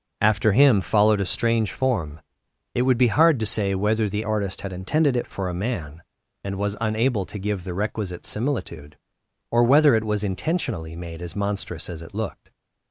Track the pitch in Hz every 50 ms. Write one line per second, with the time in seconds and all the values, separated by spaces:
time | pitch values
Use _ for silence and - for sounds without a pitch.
0 | _ _ _ _ 110 110 107 - - 107 98 110 143 139 120 98 - - - 107
1 | 104 107 107 98 98 - - - - 117 117 113 110 98 - - 131 131 120 92
2 | 80 73 73 - _ _ _ _ _ _ _ _ _ _ _ - 127 131 127 117
3 | 127 113 101 139 160 165 151 110 107 - - - 101 98 98 95 101 104 110 110
4 | 110 101 95 104 - 104 107 107 101 95 - - - 95 92 90 90 - - 156
5 | 160 143 123 123 - - - - 95 90 90 90 101 123 123 92 76 73 73 85
6 | _ _ _ _ _ _ _ _ - 101 98 95 101 101 101 - 113 107 107 110
7 | 113 139 120 107 95 - - 101 95 104 104 92 87 92 87 92 104 107 _ -
8 | 104 87 87 - - - - 107 117 143 139 104 - - 92 76 71 73 - _
9 | _ _ _ _ _ _ _ _ _ _ - 120 120 117 135 151 151 147 120 110
10 | 113 107 107 101 101 98 95 - - 156 175 180 - - 104 82 80 80 82 85
11 | 87 85 82 80 87 82 - 101 101 101 101 95 - - 87 80 - - 87 80
12 | 82 - - 104 110 73 - _ _ _ _ _ _ _ _ _ _ _